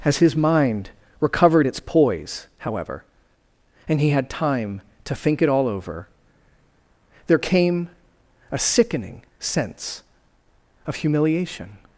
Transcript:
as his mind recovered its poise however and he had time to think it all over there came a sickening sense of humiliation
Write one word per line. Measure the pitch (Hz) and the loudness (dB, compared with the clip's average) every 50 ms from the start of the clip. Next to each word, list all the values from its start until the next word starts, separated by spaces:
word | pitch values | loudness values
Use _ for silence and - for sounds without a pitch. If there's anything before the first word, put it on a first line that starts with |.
| - | 0
as | 151 139 | 0 2
his | - 170 160 120 | 4 4 4 4
mind | 156 151 156 165 156 143 123 110 104 98 - - _ _ _ _ - | 2 0 2 4 2 2 2 0 -4 -6 -10 -18 _ _ _ _ -2
recovered | 156 147 - - 180 170 160 160 143 | -2 -2 4 4 6 6 6 6 4
its | 131 - - | 2 -2 -6
poise | - - - 165 147 123 95 80 76 - - - - _ _ _ | -14 0 4 4 4 4 2 -4 -6 -12 -14 -14 -16 _ _ _
however | - 117 110 95 80 - 65 - - _ _ _ _ _ _ _ _ _ _ _ _ _ _ _ _ | -8 -6 -6 -6 -6 -8 -10 -12 -14 _ _ _ _ _ _ _ _ _ _ _ _ _ _ _ _
and | - 160 147 | -2 0 2
he | 147 151 | 2 2
had | 143 139 131 - | 2 0 -2 -2
time | - - 165 147 139 123 110 101 101 95 - _ _ _ - | -6 -4 -2 -2 -2 -2 -4 -6 -8 -10 -12 _ _ _ -8
to | - 131 | -8 -8
think | - - 156 156 135 | -2 0 0 2 2
it | 165 147 | 2 2
all | 135 135 135 | 2 2 0
over | 120 101 95 90 - 80 85 95 _ _ _ _ _ _ _ _ _ _ _ _ _ _ _ _ _ _ _ _ _ _ - _ | 0 -2 -6 -8 -10 -12 -12 -14 _ _ _ _ _ _ _ _ _ _ _ _ _ _ _ _ _ _ _ _ _ _ -18 _
there | - 170 151 | 2 2 2
came | - - 185 180 180 175 175 175 175 170 - _ _ _ _ _ _ _ _ _ _ _ | 2 0 2 2 2 2 0 -2 -4 -8 -12 _ _ _ _ _ _ _ _ _ _ _
a | - - | -6 -4
sickening | - - - - 226 - - 131 101 90 92 117 _ _ _ _ | -4 0 2 2 2 2 -2 -6 -6 -8 -14 -18 _ _ _ _
sense | - - - 170 123 90 - - - - - - _ _ _ _ _ _ _ _ _ _ _ _ _ _ _ _ _ | -10 -6 -4 -4 -4 -4 -10 -14 -14 -14 -14 -16 _ _ _ _ _ _ _ _ _ _ _ _ _ _ _ _ _
of | - 139 | -10 -8
humiliation | - - 151 151 147 151 160 160 170 180 - - - - 98 104 - _ - _ | -4 -2 0 2 2 2 2 0 0 -2 -6 -8 -14 -16 -16 -18 -20 _ -20 _